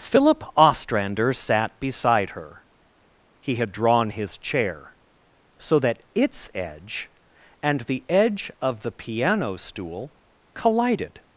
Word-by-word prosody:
Philip 305 +2 +5
Ostrander 110 -7 +4
sat 110 -3 -1
beside 120 -6 +1
her. - - -15 0.7
He 130 - -3
had 115 -3 -2
drawn 115 +2 +3
his 105 -4 -7
chair, - - -3 0.6
so 155 - +3
that 125 -5 0
its 270 +6 0
edge 90 +4 -8 0.5
and 145 -3 +1
the 130 +2 -5
edge 200 +3 +2
of 130 -5 -2
the 120 - -4
piano 120 - -1
stool 95 - -10 0.4
collided. 230 0 +1
120 Hz, 115 wpm, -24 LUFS, 105-155 Hz, 0.7 s, Philip